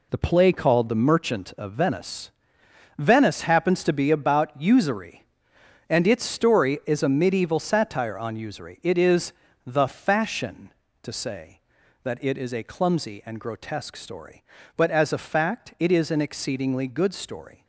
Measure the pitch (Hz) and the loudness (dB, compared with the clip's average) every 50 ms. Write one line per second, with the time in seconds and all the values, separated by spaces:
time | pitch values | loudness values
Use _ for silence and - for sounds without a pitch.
0 | _ _ - - - - 170 175 185 190 175 - - 143 120 120 117 113 117 110 | _ _ -4 -4 -2 2 4 6 6 6 4 4 4 4 4 4 4 0 0 2
1 | 117 143 160 160 - - 123 101 90 - - - 104 98 101 123 170 185 117 90 | 4 4 4 2 2 -4 -6 -6 -8 -12 -12 -12 -12 -10 -4 -2 -2 -2 -2 -6
2 | 90 - - - - - _ _ _ _ _ _ _ _ _ - - _ _ - | -10 -14 -14 -16 -16 -18 _ _ _ _ _ _ _ _ _ -20 -20 _ _ -4
3 | 147 151 226 277 269 196 - - - 175 165 165 - 180 185 - - - 151 139 | 4 6 6 6 6 4 2 -2 0 2 2 4 4 2 0 2 0 -2 0 0
4 | 139 143 156 156 131 147 143 147 156 - _ 131 147 190 247 262 190 143 117 98 | 2 2 2 2 2 2 2 2 0 -2 _ -4 2 4 4 4 4 2 -4 -6
5 | 90 85 - - _ _ _ _ _ _ _ _ _ _ _ _ _ _ 156 170 | -10 -16 -20 -20 _ _ _ _ _ _ _ _ _ _ _ _ _ _ 0 2
6 | 170 196 247 - - - - - - 233 226 190 139 131 143 143 _ - 151 147 | 4 4 2 2 0 -10 -4 0 2 4 4 4 2 2 -2 -4 _ -4 -2 0
7 | 156 139 135 143 175 190 185 190 180 156 160 151 - - 214 214 220 - - 143 | 0 0 2 2 2 2 2 0 0 0 -2 -4 -2 0 0 0 0 0 -2 -6
8 | 123 110 98 95 113 113 110 110 110 107 98 - 87 82 90 _ - 165 185 175 | -6 -4 -6 -6 -8 -8 -6 -8 -10 -10 -12 -14 -16 -18 -18 _ -4 -2 2 4
9 | 180 180 180 175 - - _ _ _ _ _ _ _ 131 123 143 139 131 - - | 4 4 4 2 0 -6 _ _ _ _ _ _ _ -4 0 0 0 0 -2 -4
10 | - - 196 214 220 - - - 139 104 90 92 95 98 _ _ _ _ _ _ | 0 0 2 2 0 -2 -4 -8 -8 -8 -10 -14 -20 -20 _ _ _ _ _ _
11 | - - 113 - - 127 104 87 80 90 98 _ _ _ _ _ _ _ _ _ | -14 -12 -10 -8 -8 -8 -10 -10 -16 -20 -20 _ _ _ _ _ _ _ _ _
12 | _ 131 120 117 143 135 135 135 131 123 123 117 110 - - - 185 180 175 151 | _ -8 -8 -4 -4 -4 -4 -4 -6 -8 -8 -8 -10 -12 -4 -2 0 0 0 0
13 | - 113 101 101 _ 113 110 110 - 120 110 - - - 151 143 - - - - | -2 -8 -14 -14 _ -12 -12 -10 -8 -10 -10 -10 -10 -10 -10 -10 -10 -12 -16 -18
14 | - - 104 85 76 - - _ _ _ - - - - _ - 160 165 165 156 | -16 -14 -14 -14 -14 -18 -20 _ _ _ -20 -20 -20 -12 _ 0 0 2 4 2
15 | 156 - 156 - - - - 156 156 170 226 - _ - _ _ 160 175 180 170 | 2 2 0 -6 -6 -4 -2 -2 0 -2 -4 -8 _ -20 _ _ 0 2 2 2
16 | 156 - 165 151 151 - - - - 156 135 127 135 131 131 127 135 131 117 151 | 2 0 -2 -2 -2 -4 -6 -10 -6 -6 -4 -4 -2 -2 -2 -4 -4 -6 -4 -2
17 | 180 202 185 - - - 113 80 71 - - _ _ | -4 -4 -4 -8 -14 -12 -14 -14 -14 -18 -20 _ _